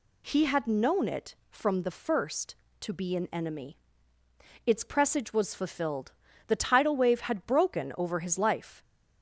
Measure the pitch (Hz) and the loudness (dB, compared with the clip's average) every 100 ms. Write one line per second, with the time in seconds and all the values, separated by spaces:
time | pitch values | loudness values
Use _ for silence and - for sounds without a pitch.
0 | _ _ - 285 302 277 233 214 240 381 | _ _ -2 0 2 2 2 2 2 2
1 | 208 139 - - _ - 208 185 180 - | 0 -4 -8 -20 _ -4 0 0 -2 -6
2 | - 311 156 - - - _ _ - 165 | -2 0 0 -8 -12 -16 _ _ -10 -6
3 | 180 180 180 175 165 156 135 - _ _ | -4 -2 -2 -4 -4 -6 -10 -16 _ _
4 | _ _ _ _ - - - 214 - 285 | _ _ _ _ -20 -4 0 0 0 2
5 | 285 - 226 220 202 - 185 - 160 139 | 2 0 0 -2 -2 -4 -8 -4 -4 -4
6 | - _ _ - - 220 - 254 294 277 | -8 _ _ -20 -4 -2 4 4 4 4
7 | 247 240 - 208 - 277 370 165 135 - | 4 2 0 -6 2 2 2 0 -6 -4
8 | 175 170 170 175 214 139 - - _ _ | -2 -2 -4 0 0 0 -6 -20 _ _
9 | _ _ | _ _